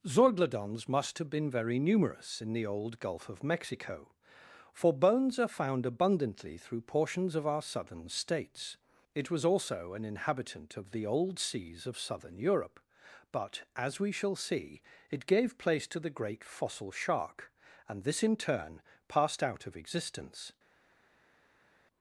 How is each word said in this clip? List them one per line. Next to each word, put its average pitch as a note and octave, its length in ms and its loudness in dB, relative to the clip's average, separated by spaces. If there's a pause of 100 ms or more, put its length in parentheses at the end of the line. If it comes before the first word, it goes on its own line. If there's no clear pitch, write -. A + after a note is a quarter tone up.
Zeuglodons C3 800 4
must C#3 300 2
have D#3+ 100 -2
been D3+ 220 0
very A#2+ 260 2
numerous D#3+ 640 4
in A2 140 -4
the A2+ 120 0
old G#2 340 -4
Gulf F#2 280 -6
of G#2 160 -10
Mexico, C3 720 -4 (580)
for E3 220 4
bones A3+ 440 4
are A#3+ 200 0
found C3+ 280 0
abundantly B2+ 720 0
through A#2 320 -8
portions D#3+ 480 0
of D3+ 100 0
our D3+ 160 0
Southern F2 460 -8
States; - 680 -6 (360)
it C#3+ 160 -4
was D#3+ 140 0
also G2+ 480 2
an G#2+ 140 -6
inhabitant G#2+ 720 -4
of G2+ 140 -12
the G#2+ 140 -2
old E3 320 0
seas E2+ 480 -6
of B2 140 -8
southern - 380 -8
Europe, C3 420 0 (500)
but, - 460 -6
as C3 240 -2
we G3+ 100 0
shall - 260 -2
see, D2+ 440 -4 (300)
it C3+ 160 -6
gave A3+ 320 4
place D#3+ 300 2
to - 120 -6
the D3+ 160 -4
great A2 300 -4
fossil - 460 -6
shark, - 600 -2 (320)
and G2+ 180 -8
this D3+ 200 2
in A3 140 6
turn F2 440 -2 (240)
passed - 380 4
out A#2+ 220 -4
of - 100 -10
existence. - 760 -8 (1500)